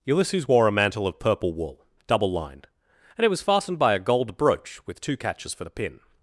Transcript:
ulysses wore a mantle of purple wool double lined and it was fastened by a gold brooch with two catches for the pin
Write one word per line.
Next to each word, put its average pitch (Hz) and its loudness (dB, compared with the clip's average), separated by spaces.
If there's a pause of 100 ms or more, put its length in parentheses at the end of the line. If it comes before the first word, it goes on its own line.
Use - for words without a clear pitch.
ulysses 170 -2
wore 120 6
a 104 4
mantle 104 0
of 90 -4
purple 95 0
wool 80 -10 (220)
double 104 2
lined 73 -6 (500)
and 226 0
it 226 4
was 180 -2
fastened 196 0
by 123 4
a 98 0
gold 120 0
brooch - 0
with 95 -12
two 147 -6
catches - -8
for - -12
the 82 -12
pin 80 -8 (240)